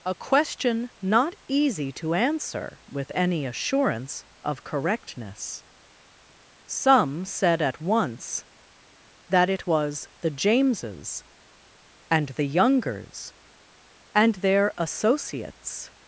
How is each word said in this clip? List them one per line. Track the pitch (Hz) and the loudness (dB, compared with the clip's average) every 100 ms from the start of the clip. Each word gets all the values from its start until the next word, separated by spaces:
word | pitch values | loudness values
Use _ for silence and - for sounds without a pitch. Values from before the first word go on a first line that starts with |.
A | 185 | -6
question | 185 - 277 311 - 247 226 247 - | -6 2 2 2 0 0 0 -4 -6
not | 190 220 302 - - | 2 4 2 -4 -2
easy | 277 294 165 139 | 2 2 0 -6
to | - 160 | -4 -2
answer | 170 247 311 - - - - - | 2 0 -2 -6 -8 -8 -12 -10
with | 139 139 | -8 -4
any | - 180 170 | 0 0 0
assurance | 135 - - 269 262 117 131 - - - | -4 -6 -2 2 2 0 -6 -12 -14 -8
of | - 143 | -6 -6
correctness. | - 147 151 226 - - 107 98 - - - - - - - - - - - - | -4 -2 -2 -4 -6 -12 -12 -10 -12 -12 -18 -20 -20 -20 -20 -20 -20 -20 -20 -20
Some | - - 269 262 143 147 | -12 0 6 6 4 -2
said | 185 - 180 165 | -6 0 2 2
at | 143 - | 0 -2
once | 160 226 156 117 - - - - - - - - - - - | 0 0 0 -4 -10 -12 -12 -20 -20 -20 -20 -20 -20 -20 0
that | 185 180 | 2 2
it | 190 - | 0 0
was | 156 151 147 - - | 0 0 -6 -12 -4
the | 165 | -4
Jameses | 139 202 240 269 226 113 85 - - - - - - - - - - - | 0 2 4 2 0 -6 -10 -12 -12 -16 -20 -20 -20 -20 -20 -20 -20 0
and | 160 139 | 0 0
the | 123 143 | -2 0
Youngers | 151 240 269 147 101 98 - - - - - - - - - - | 4 4 4 0 -8 -10 -14 -16 -18 -20 -20 -20 -20 -20 -20 -2
and | 208 226 | 2 4
their | 196 190 196 202 - | 4 2 4 2 0
associates. | 165 - 214 294 - 135 101 - - - - - | -4 0 0 0 -2 -8 -8 -10 -12 -12 -16 -20